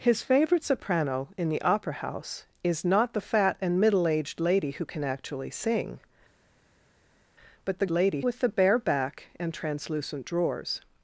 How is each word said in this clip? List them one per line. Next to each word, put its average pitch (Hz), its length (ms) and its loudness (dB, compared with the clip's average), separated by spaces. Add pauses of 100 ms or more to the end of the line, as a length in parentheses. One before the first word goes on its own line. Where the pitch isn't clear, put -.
His 233 220 2
favorite 302 400 4
soprano, 143 720 0
in 165 120 0
the 156 120 0
opera 185 320 0
house, - 540 -8 (160)
is 170 200 0
not 202 300 2
the 202 80 -2
fat 202 400 2
and 180 180 2
middle 196 280 4
aged 156 320 -2
lady 165 320 0
who - 120 -8
can 151 200 -6
actually 135 480 -6
sing, 151 480 -4 (1700)
but 185 140 -4
the 202 100 4
lady 170 320 2
with 247 200 -2
the 247 60 2
bare 196 300 4
back 143 480 -2 (140)
and 170 120 -2
translucent 151 720 -6
drawers. - 580 -2 (220)